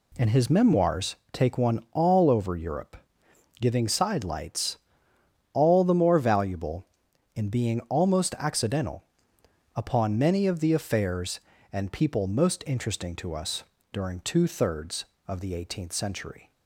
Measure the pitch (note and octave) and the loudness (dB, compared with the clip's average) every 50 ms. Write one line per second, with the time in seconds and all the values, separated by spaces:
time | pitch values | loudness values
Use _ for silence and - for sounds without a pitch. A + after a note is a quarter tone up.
0 | _ _ - - B2 G#2+ A2+ C3+ A#2+ A#2 D3+ G3+ B3 A#3 D#3 G2+ F2 E2+ D2+ - | _ _ -2 0 0 4 4 2 4 4 4 6 6 6 6 6 4 2 0 -2
1 | - - - _ _ _ - - C3+ B2 - - B2 A#2 A#2 A2 - _ _ D#3 | -6 -6 -8 _ _ _ -2 0 0 0 2 0 0 0 0 -2 -6 _ _ 0
2 | E3 F3+ F#3 F#3+ F3+ D3 B2 A2 F#2+ F#2+ F2 E2 D#2+ E2 D2 C2+ - _ - - | 2 4 6 6 6 6 4 2 0 -2 -4 -4 -4 -6 -6 -8 -8 _ -20 -20
3 | _ _ _ _ _ _ _ _ _ _ _ _ A#2+ B2 A2+ B2 A#2 G#2 - - | _ _ _ _ _ _ _ _ _ _ _ _ -2 0 2 2 0 0 0 0
4 | - G#2+ A2+ D3 G2+ F2 D#2 D2 D2+ - _ - - - - _ _ _ _ _ | 0 -2 -2 -4 -4 -4 -6 -6 -8 -8 _ -6 -6 -6 -6 _ _ _ _ _
5 | _ _ _ _ _ _ _ _ _ _ _ C3+ D3 E3 F3 F#3 F#3 F3+ F3+ F3+ | _ _ _ _ _ _ _ _ _ _ _ 2 4 4 6 4 4 4 4 4
6 | E3 E3+ F3 D#3+ B2 A#2 G#2+ G2+ G2+ G2 F2+ E2 E2+ D#2 D#2 F2+ - _ _ _ | 4 4 4 4 4 4 2 2 2 -2 -4 -6 -6 -6 -8 -8 -12 _ _ _
7 | _ _ _ _ _ _ _ A#2 G#2+ G2+ G#2+ A#2+ A#2+ A#2 A#2 A#2 - _ B2+ D3 | _ _ _ _ _ _ _ -6 -4 -2 0 0 0 0 -2 -2 -4 _ 0 0
8 | F3+ F#3+ F#3 F#3 F3 - - - C#3+ D3+ - - - G#2+ B2+ D#3 C#3 E2+ C2+ - | 2 2 2 2 0 -2 -4 -4 -6 -4 -2 -2 -2 -2 -2 -2 -2 -4 -8 -10
9 | _ _ _ _ _ _ _ _ _ _ _ _ _ _ _ - - - - A#2+ | _ _ _ _ _ _ _ _ _ _ _ _ _ _ _ -10 -6 0 0 2
10 | A2 G#2+ G#2+ A2 C3+ E3 F#3+ G3 G3 F#3+ F3+ D#3+ D#3+ D#3+ D#3+ D3+ - - A#2 A2 | 2 2 2 2 2 2 2 2 0 0 0 0 2 2 2 0 0 0 0 0
11 | G2+ F2+ F2+ F2+ F2+ F2+ - - _ _ _ _ _ _ - G2 G2 F#2+ - - | 2 0 -2 -4 -6 -6 -8 -12 _ _ _ _ _ _ -6 -6 -6 -6 -2 -2
12 | D#3 C#3+ - A2+ G2 F#2+ G2 B2 E3+ F#3 - - - D3 C3+ A#2+ - A2 F#2+ - | -2 0 0 -2 -2 0 2 2 2 2 0 -4 -4 -4 -4 -4 -2 -4 -6 -6
13 | - F2 E2+ - - F2+ D#2 D2+ D#2 - - - - _ _ _ _ _ - G2+ | -8 -10 -10 -8 -8 -8 -8 -6 -6 -8 -8 -10 -12 _ _ _ _ _ -8 -6
14 | F#2+ F#2 F2+ F2+ _ - - E3+ F3 E3+ - - B2 F#2 D#2+ D2+ D#2 E2 - - | -6 -4 -6 -8 _ 0 2 2 2 2 0 0 -2 0 0 -6 -8 -10 -10 -12
15 | - _ _ _ _ - F#2+ F2+ F#2+ F#2+ F2+ E2+ F2 - - G#2 F#2 E2 - - | -12 _ _ _ _ -10 -8 -6 -6 -6 -6 -6 -8 -8 -10 -10 -10 -8 -6 -6
16 | A2 G2+ F#2 - - - - - - _ _ _ _ | -4 -4 -6 -8 -10 -12 -14 -16 -20 _ _ _ _